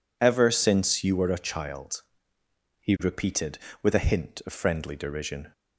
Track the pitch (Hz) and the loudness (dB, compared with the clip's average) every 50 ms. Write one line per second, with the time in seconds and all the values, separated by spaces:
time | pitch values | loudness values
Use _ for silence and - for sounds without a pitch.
0 | _ _ _ _ 120 123 117 127 120 117 117 - - 110 101 98 92 - - - | _ _ _ _ 4 4 6 6 4 4 4 4 4 4 4 4 2 0 -2 0
1 | - 95 95 92 92 90 92 85 - - - 80 76 71 69 67 67 - - - | 0 0 2 2 2 0 0 -2 -4 -6 -6 -6 -8 -8 -10 -10 -10 -12 -14 -14
2 | _ _ _ _ _ _ _ _ _ _ _ _ _ _ _ _ _ - 101 - | _ _ _ _ _ _ _ _ _ _ _ _ _ _ _ _ _ -2 0 0
3 | - 90 - - - 98 - - 82 76 - - - - - _ - 104 - 98 | 0 -2 -2 -2 -4 -4 -2 -4 -6 -6 -8 -12 -18 -20 -18 _ 0 2 2 4
4 | - - - 90 - - _ - - - - - - 95 82 80 73 73 73 73 | 2 2 2 0 -2 -8 _ -14 -14 -14 -12 -2 0 0 0 0 -6 -8 -8 -8
5 | - 73 71 76 73 - 73 71 78 - _ _ _ _ _ | -8 -6 -6 -6 -6 -6 -8 -10 -12 -14 _ _ _ _ _